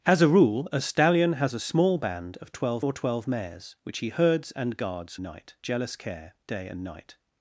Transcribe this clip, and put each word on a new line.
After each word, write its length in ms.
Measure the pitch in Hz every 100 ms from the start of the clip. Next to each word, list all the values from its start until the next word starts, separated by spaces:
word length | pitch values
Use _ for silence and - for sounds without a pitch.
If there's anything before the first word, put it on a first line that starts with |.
As 160 | - 175
a 80 | 160
rule, 400 | 185 135 107 165
a 100 | 139
stallion 520 | - - 156 170 170
has 200 | 143 139
a 60 | 117
small 400 | - 160 185 180
band 360 | 113 87 87 90
of 140 | -
twelve 340 | - 127 117
or 100 | 139
twelve 340 | 135 131 117 113
mares, 500 | 120 92 87 - -
which 160 | - -
he 100 | 113
herds 420 | - 170 165 -
and 240 | 139 123 113
guards 460 | 101 90 87 -
night 360 | 92 82 - _
jealous 320 | - 123 123 -
care 380 | 113 82 80 _ -
day 200 | 104 92
and 140 | 92
night. 360 | 92 82 - - _ _